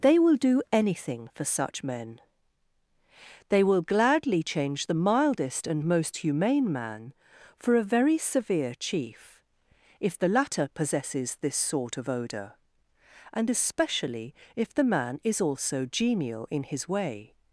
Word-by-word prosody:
They 280 +5 +8
will 335 -3 +7
do 260 +1 +3
anything 170 - 0
for 155 - -6
such 140 0 -1
men; 120 -3 -8 1.3
they 200 -1 +6
will 195 -2 +4
gladly 230 - +3
change 140 -3 -3
the 170 -2 0
mildest 220 - +1
and 155 -2 -2
most 165 -1 0
humane 200 - +1
man 115 -1 -7 0.4
for 240 -1 +2
a 225 -4 +3
very 260 +8 +4
severe 190 - -1
chief, 130 - -6 0.6
if 195 -4 -2
the 180 - +1
latter 195 - +1
possesses 140 -5 -3
this 145 -3 -2
sort 125 -6 0
of 130 +1 -9
odour, 120 -5 -6 0.8
and 225 +2 -1
especially 140 - 0 0.2
if 230 -1 -3
the 295 - +2
man 150 - 0
is 220 -2 0
also 135 -1 -1
genial 130 - -1
in 150 -2 -3
his 145 +1 -6
way. 170 - -5
160 Hz, 140 wpm, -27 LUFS, -, 1.3 s, They